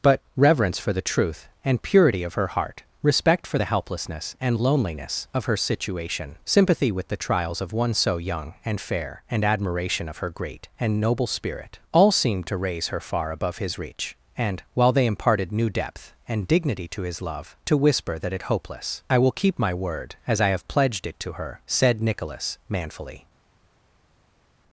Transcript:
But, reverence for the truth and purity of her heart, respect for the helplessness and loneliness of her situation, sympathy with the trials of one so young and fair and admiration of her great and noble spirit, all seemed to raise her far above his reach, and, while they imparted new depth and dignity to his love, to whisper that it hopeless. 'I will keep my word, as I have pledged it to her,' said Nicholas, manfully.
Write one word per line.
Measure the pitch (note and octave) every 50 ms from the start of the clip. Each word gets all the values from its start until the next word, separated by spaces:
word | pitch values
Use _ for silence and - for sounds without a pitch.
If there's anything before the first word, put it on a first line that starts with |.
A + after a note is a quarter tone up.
But, | - C#3+ C3+ - _ _ _
reverence | B2+ C3+ D3 D#3+ C3+ G#2+ F#2 F2+ -
for | - A2+ F#2
the | F#2
truth | - - - - G#2 E2+ D#2 - - - _ _ -
and | C3+ B2+ - -
purity | - - G3 F3+ C#3 G#2 F2+ F2
of | F2 -
her | - G2
heart, | F#2 - - D#2 - - - - _ _ _ -
respect | D3 C#3 - - D#3+ E3+ - -
for | - -
the | C3+ G2+
helplessness | - A2+ G2 - - F#2 E2+ - - E2 D#2 - - - _
and | C3 B2+ A#2+
loneliness | G#2 A#2 C3 D3 C#3+ A2 F2 D#2 D2 C2+ - - - - _ -
of | C3 -
her | - A2
situation, | - - - A#2 - - - F#2+ E2+ E2 E2 - - D#2 C#2+ C#2 - _
sympathy | - - G3+ G3 F3 E3 - D3+ A#2+
with | F#2 F#2 F2+ -
the | G#2
trials | - - - A2+ F2+ E2+ E2+ E2+ -
of | F#2+ F2+
one | G#2+ A2+ A#2+ A#2+ A2
so | - - A2+ F2+
young | E2+ E2+ F2+ F2 D#2+ D2 D#2 - _ _
and | A#2 G#2 G2+
fair | - - G2+ F2 D2+ - - - _ -
and | A#2+ G#2+
admiration | G#2 G#2 G#2+ G2 G2+ F#2 F2 F2 F2+ F#2 - - F2+ D#2+
of | D#2 -
her | - F2
great | E2 - F2+ - - - - - _ -
and | B2 A2 G#2+ G#2+
noble | G#2+ A2+ B2 B2 B2+
spirit, | - - - - F#2 D2 - - - - - _ _
all | - E3 F#3+ G#3
seemed | F#3+ - - B2+ G#2 F#2 F2
to | - G#2
raise | F2+ F#2+ F#2 F2 E2+ - -
her | - E2+
far | - - - E2+ D#2+ D#2
above | D#2+ D#2 G2 F2+ E2+ -
his | G#2 F2+ - -
reach, | E2+ - - - - - - _ _ _ _
and, | - A#2+ G#2 F#2+ F2+ - _
while | _ B2 B2 B2+
they | A#2 C3+ B2+
imparted | A#2 G#2+ - - B2 A2 G2 F#2+ E2+
new | G#2 G#2+ A#2 A2
depth | F#2 - E2 - _ - - - - _ _ -
and | A#2 A2 F#2+
dignity | - D#3 F3+ D#3+ D3+ G#2 G2 F2
to | E2 - -
his | F#2 F2+ E2+ -
love, | F#2+ E2 D2+ D2 D#2 - - _ _
to | - D#3
whisper | C#3 C#3 D3 C#3 - _ - E2 D#2+
that | - F2+
it | F#2 F#2
hopeless. | - - - F#2+ - - D2 - - - - - _ _
'I | C3+ B2
will | B2+ C3
keep | - - - G3 - -
my | A2 F#2+
word, | F2+ F2+ F#2 F2+ D#2+ D2 C2 C2 - _ _
as | - A#2 G2+
I | G#2+ G2
have | F#2+ F#2 _
pledged | - - C#3+ C#3 C3 A2 - -
it | E2+ - _
to | - F2+
her,' | D#2+ - E2 C#2 B1 - _
said | - - - C3 B2+ A#2+ G#2+
Nicholas, | A2 A2 G#2+ - - D#2 C#2 - - - - _ _ -
manfully. | G#2 F#2 E2 D#2+ - - D2+ C2+ C2+ D2 _ _ _ _ _ _ _ _ _ _ _ _ _ _ _ _ _ _ _ _ _ _ _ _ _ _ _ _ _ _ _